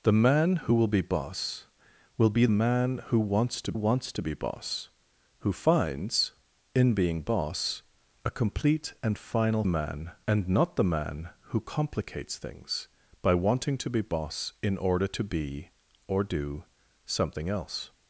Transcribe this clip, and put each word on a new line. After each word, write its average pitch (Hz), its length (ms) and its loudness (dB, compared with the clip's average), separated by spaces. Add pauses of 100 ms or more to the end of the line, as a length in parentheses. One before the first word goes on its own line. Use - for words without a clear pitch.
The 110 80 6
man 143 440 4
who 135 220 2
will 117 120 4
be 101 140 2
boss 82 640 -6 (500)
will 113 140 6
be 117 200 4
man 123 580 2
who 117 120 2
wants 107 440 0
to 98 100 -4
wants 110 420 0
to - 100 -4
be 82 100 -2
boss, - 560 -6 (520)
who 104 120 0
finds, 90 800 0 (420)
in 127 200 4
being 87 260 2
boss, 80 600 -4 (420)
a - 60 -2
complete 147 640 -2 (100)
and 107 140 0
final 110 480 0
man, 80 460 -2 (160)
and 104 220 2
not 117 260 2
the 123 80 2
man 82 460 -2 (220)
who 117 100 0
complicates - 760 -6
things - 520 -10 (340)
by 92 100 4
wanting 117 440 2
to - 120 -6
be 117 120 0
boss - 600 -6
in 98 160 0
order 92 300 2
to - 160 -4
be, 76 480 -4 (380)
or 98 160 2
do, 73 400 -4 (400)
something 80 440 -4
else. - 420 -6 (180)